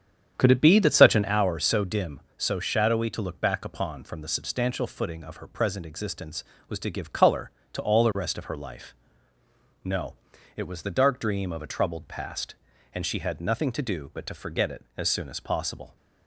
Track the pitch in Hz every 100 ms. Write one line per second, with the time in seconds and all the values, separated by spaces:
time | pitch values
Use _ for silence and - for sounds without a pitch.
0 | _ _ _ - 120 123 156 208 175 -
1 | 135 107 95 107 95 82 - 107 98 107
2 | 87 69 _ _ - 95 - 113 110 113
3 | 113 - 95 - 101 95 - - 85 71
4 | - 80 76 - 78 - 123 - 117 -
5 | 98 82 80 - 80 - 110 95 80 73
6 | 104 - 80 80 - - _ 101 107 92
7 | 85 - 175 73 - _ _ - - 110
8 | 117 98 85 - - 73 69 58 - _
9 | _ _ _ _ _ _ _ _ 95 95
10 | 71 - _ - - - 85 87 101 90
11 | 135 131 110 101 92 82 76 - 92 82
12 | - - 71 - - - _ _ _ 92
13 | 87 101 85 82 87 113 143 113 120 85
14 | 71 - - - - 82 92 69 _ -
15 | 85 - 73 - - 85 82 71 - _
16 | _ _